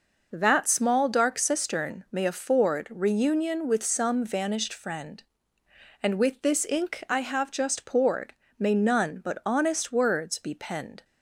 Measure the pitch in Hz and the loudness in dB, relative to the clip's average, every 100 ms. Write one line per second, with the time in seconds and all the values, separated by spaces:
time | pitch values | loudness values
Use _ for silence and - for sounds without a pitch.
0 | _ _ _ 170 208 - - - 233 247 | _ _ _ 0 4 4 2 0 2 2
1 | 277 233 240 247 - 302 - 170 151 190 | 2 2 2 0 -2 -2 -2 -2 -4 -8
2 | - 185 185 180 - 262 196 151 - 190 | -8 -2 -2 -4 2 4 4 2 -4 0
3 | 202 208 269 311 330 330 302 226 - - | 0 2 2 2 0 -2 0 0 0 -2
4 | 233 247 233 190 196 214 - - 190 160 | 0 0 -2 -2 -2 -2 -4 -8 -10 -10
5 | 151 - _ _ _ _ _ - - _ | -10 -16 _ _ _ _ _ -20 -20 _
6 | 196 190 254 269 285 294 - 302 359 - | -2 2 0 2 0 0 0 -2 -2 -6
7 | - 262 247 269 269 - 262 - - 247 | -4 -4 -2 -4 -4 -4 -4 -4 0 2
8 | 262 - - _ _ _ 208 208 214 240 | 2 0 -8 _ _ _ 0 4 4 2
9 | 165 185 180 - 202 254 311 311 - 247 | 0 -4 -6 -4 -2 0 0 -2 -2 0
10 | 247 160 160 - - 147 - 165 - - | 2 0 -4 -8 -8 -10 -8 -8 -8 -16
11 | _ _ | _ _